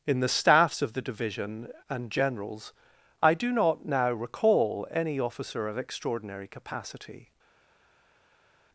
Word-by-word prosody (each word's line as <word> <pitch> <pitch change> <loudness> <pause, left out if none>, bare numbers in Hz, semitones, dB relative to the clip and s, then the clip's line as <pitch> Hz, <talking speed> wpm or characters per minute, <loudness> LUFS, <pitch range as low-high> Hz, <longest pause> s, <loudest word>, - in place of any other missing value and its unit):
In 140 -3 +2
the 125 0 +1
staffs 160 +4 +6
of 135 -6 -2
the 130 - -4
division 110 -1 -6 0.2
and 120 -5 -7
generals 110 -4 -3 0.5
I 160 +1 +7
do 240 +8 -2
not 210 -10 +2
now 130 -5 +1
recall 120 - +1
any 160 -4 -2
officer 120 -3 -4
of 105 - -7
extraordinary 105 -6 -6
capacity. - - -12
125 Hz, 125 wpm, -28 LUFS, 110-150 Hz, 0.5 s, I